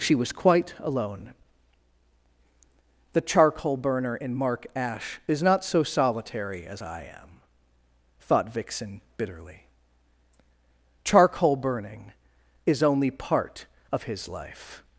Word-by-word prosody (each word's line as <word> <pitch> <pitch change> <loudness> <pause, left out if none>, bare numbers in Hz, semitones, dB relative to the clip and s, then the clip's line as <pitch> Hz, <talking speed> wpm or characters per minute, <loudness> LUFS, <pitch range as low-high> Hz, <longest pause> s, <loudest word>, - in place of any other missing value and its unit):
She 155 - +4
was 120 -3 -1
quite 175 -2 +4
alone. 105 -10 -5 1.8
"The 165 - +3
charcoal 155 -4 +4
burner 130 -2 -2
in 130 -1 -6
Mark 125 -2 -2
Ash 125 -4 -6
is 155 +1 0
not 190 0 +4
so 175 -4 +3
solitary 115 - -2
as 100 +5 -12
I 85 -6 -11
am," - - -21 0.8
thought 105 - +1
Vixen 110 -2 -7 0.2
bitterly. 95 -8 -10 1.4
"Charcoal 175 -4 +6
burning 110 -6 -6 0.5
is - - +2
only 140 -2 +4
part - - -3 0.3
of - - -2
his - - -7
life. - - -14
130 Hz, 110 wpm, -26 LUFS, 105-155 Hz, 1.8 s, Charcoal